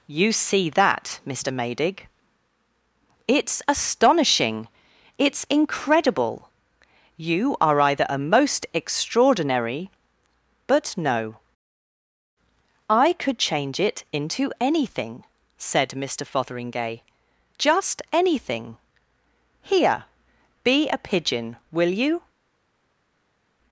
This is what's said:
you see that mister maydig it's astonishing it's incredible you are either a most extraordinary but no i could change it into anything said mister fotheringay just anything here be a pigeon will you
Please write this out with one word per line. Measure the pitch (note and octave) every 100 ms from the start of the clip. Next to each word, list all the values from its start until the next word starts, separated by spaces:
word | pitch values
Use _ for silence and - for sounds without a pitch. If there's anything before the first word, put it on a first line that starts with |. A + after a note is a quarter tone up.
| -
you | D3+ G#3
see | G#3+ - G3 E3+
that | F#3 F#3+ - - -
mister | - B2+ C#3+
maydig | B2+ A#2+ A#2+ E3 G3 - _ _ _ _ _ _ _ _ _ _ _ -
it's | C#4+ - - -
astonishing | C#4+ - - A#3 E4 C#4 - A#2+ A2 A2 _ _ _ _ -
it's | C#4 - -
incredible | D4 D#4 - - D#4 D4 - A#2 - - _ _ _ _ _ _ -
you | D#3+ E3 B3+ -
are | D#3 D3
either | C#3+ C#3+ D3
a | C#3
most | C#3+ A3 C#4+ - -
extraordinary | E3+ - - - A3+ C4 A#3 C#3+ B2+ A#2 C3+ F#3+ _ _ _ _ _ _ _
but | - C#4+ - -
no | D3 A#2 A2 A2 _ _ _ _ _ _ _ _ _ _ _ _ _ _ -
i | A3 D4+
could | F4 - A#3+
change | - D3+ C#3 C3
it | G3+ - -
into | D3+ D3+ - C4+ -
anything | B3+ E4 B3 - A2+ A#2 - _ _ _
said | - D3+ C3 C3+
mister | C3+ -
fotheringay | C#3+ C#3 B2 B2 A#2+ A#2+ A#2 A#2 _ _ _ _ _ -
just | C#4+ F4 - - -
anything | D#4+ F#4 C#4+ - A#2 A#2 A2+ _ _ _ _ _ _ _ _
here | - G4 G#3+ A2+ - _ _ _ _ _
be | A#3+ C#4 D4+
a | -
pigeon | - F3+ D#3 A#2+ A#2 A#2 _
will | D#3+ F3
you | G3 C#4 E4 _ _ _ _ _ _ _ _ _ _ _ _ _ _ _